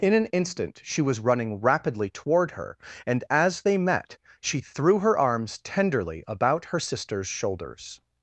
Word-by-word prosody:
In 195 +1 +5
an 225 0 +4
instant 180 0 -2
she 160 - -2
was 135 -6 +1
running 115 -3 0
rapidly 110 -3 +1
toward 170 - +1
her, - - -11 0.3
and 125 0 -1
as 170 +4 +3
they 200 -1 +4
met 180 -1 0 0.2
she 145 -4 -1
threw 175 +11 +3
her 220 +2 +3
arms 115 -5 +1
tenderly 135 - -1
about - - 0
her - - 0
sister's 95 -2 -4
shoulders. 95 0 -6
150 Hz, 160 wpm, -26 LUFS, 115-180 Hz, 0.3 s, In